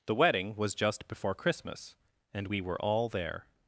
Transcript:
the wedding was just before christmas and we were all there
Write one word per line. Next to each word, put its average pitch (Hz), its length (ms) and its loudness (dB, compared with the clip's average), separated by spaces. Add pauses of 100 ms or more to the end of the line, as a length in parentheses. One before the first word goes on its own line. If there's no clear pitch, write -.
the 110 80 2
wedding 110 400 4
was 104 180 0
just - 340 0
before - 280 -2
christmas - 600 -4 (380)
and 101 140 -4
we 98 160 -2
were 90 200 -2
all 110 280 2
there 87 400 -4 (180)